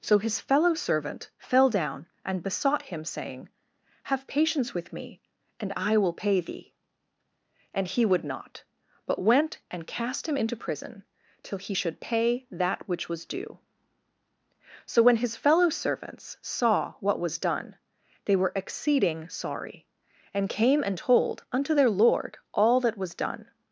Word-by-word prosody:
So 210 Hz, -, +5 dB
his 220 Hz, +1 st, -2 dB
fellow 315 Hz, +6 st, +4 dB
servant 155 Hz, -, -2 dB
fell 260 Hz, +1 st, +4 dB
down 150 Hz, -, -2 dB, 0.2 s
and 185 Hz, -2 st, -3 dB
besought 275 Hz, +9 st, 0 dB
him, 160 Hz, -4 st, -6 dB
saying, -, -, -7 dB, 0.5 s
Have 270 Hz, 0 st, -2 dB
patience 300 Hz, -4 st, +1 dB
with 170 Hz, -1 st, -5 dB
me -, -, -10 dB, 0.4 s
and -, -, -4 dB
I 215 Hz, -, +1 dB
will 195 Hz, -5 st, +3 dB
pay 195 Hz, +1 st, +1 dB
thee. 165 Hz, -, -11 dB, 1.0 s
And 195 Hz, -1 st, -1 dB
he 210 Hz, +7 st, +1 dB
would 185 Hz, -6 st, +3 dB
not, 135 Hz, -3 st, -8 dB, 0.4 s
but -, -, -1 dB
went 270 Hz, +10 st, +3 dB
and 175 Hz, -2 st, -7 dB
cast 240 Hz, -, -4 dB
him 305 Hz, -, 0 dB
into 235 Hz, -2 st, -1 dB
prison 225 Hz, -, -7 dB, 0.4 s
till 195 Hz, -, -6 dB
he 195 Hz, +1 st, -6 dB
should 175 Hz, -3 st, -2 dB
pay 235 Hz, +2 st, 0 dB
that 180 Hz, -3 st, -1 dB
which 175 Hz, -1 st, -3 dB
was 170 Hz, -1 st, -5 dB
due. -, -, -7 dB, 1.3 s
So 230 Hz, -, +4 dB
when 240 Hz, 0 st, +7 dB
his 235 Hz, -1 st, -2 dB
fellow 320 Hz, +8 st, +5 dB
servants 330 Hz, -, -5 dB
saw 230 Hz, -4 st, +1 dB
what 200 Hz, 0 st, 0 dB
was 170 Hz, -2 st, -2 dB
done, -, -, -2 dB, 0.5 s
they 200 Hz, -, +4 dB
were 185 Hz, 0 st, +1 dB
exceeding 190 Hz, -, 0 dB
sorry, -, -, -7 dB, 0.5 s
and 200 Hz, 0 st, 0 dB
came 260 Hz, +7 st, +3 dB
and 200 Hz, -3 st, -2 dB
told 245 Hz, +7 st, +2 dB
unto 275 Hz, +5 st, +1 dB
their 275 Hz, -5 st, +6 dB
lord 215 Hz, +3 st, +3 dB, 0.2 s
all 235 Hz, +5 st, +5 dB
that 230 Hz, -4 st, 0 dB
was 185 Hz, -3 st, -5 dB
done. -, -, -5 dB
220 Hz, 155 wpm, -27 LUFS, 185-255 Hz, 1.3 s, when